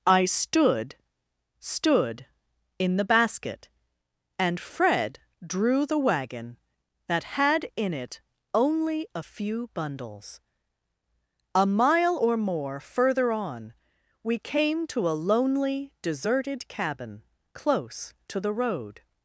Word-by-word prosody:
I 185 0 +7
stood 310 - +3 0.6
stood 130 - +1 0.5
in 185 0 +1
the 205 - +1
basket 225 - +2 0.7
and 175 -2 +1
Fred 370 - +1 0.3
drew 235 - +2
the 305 0 0
wagon 125 - -1 0.5
that 170 -1 -2
had 295 +3 +3
in 200 -5 -2
it 125 -4 -8 0.3
only 315 +7 +1
a - - -6
few 225 +2 -6
bundles. 130 - -8 1.1
A 190 +1 +5
mile 310 - +4
or 235 -7 +2
more 155 -10 -3
further 255 - +2
on 125 - -6 0.5
we 230 +1 -1
came 305 +7 0
to 235 - -1
a 160 - 0
lonely, 270 - 0
deserted 245 - -2
cabin 125 - -6 0.3
close - - -2
to 195 - -5
the 210 - -1
road. 210 - -3
215 Hz, 110 wpm, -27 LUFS, 160-270 Hz, 1.1 s, I